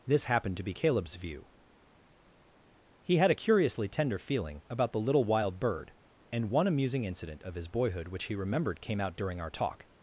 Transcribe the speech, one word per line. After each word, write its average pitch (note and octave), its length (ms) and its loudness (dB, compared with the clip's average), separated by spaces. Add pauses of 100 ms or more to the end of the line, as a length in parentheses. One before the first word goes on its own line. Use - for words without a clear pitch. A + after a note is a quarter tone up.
This C#3 200 4
happened A2+ 320 0
to G2 60 -6
be F#2 100 -4
Caleb's A2 440 0
view. E2 340 -10 (1500)
He F3+ 160 2
had F3 140 6
a - 40 6
curiously D3+ 560 4
tender B2+ 300 0
feeling D#2 500 -4
about A#2+ 240 0
the A2 80 0
little C3 240 4
wild G#2 360 2
bird, G2+ 340 -2 (380)
and A#2 180 -2
one D#3 180 2
amusing C3+ 360 0
incident F2 400 -6
of F#2 100 -8
his E2+ 140 -6
boyhood F#2 400 -2
which F2+ 160 -8
he G#2+ 120 -4
remembered G2 440 -2
came G#2 200 -4
out F#2+ 160 -4
during F#2 240 -4
our D#2+ 100 -6
talk. - 380 -6 (160)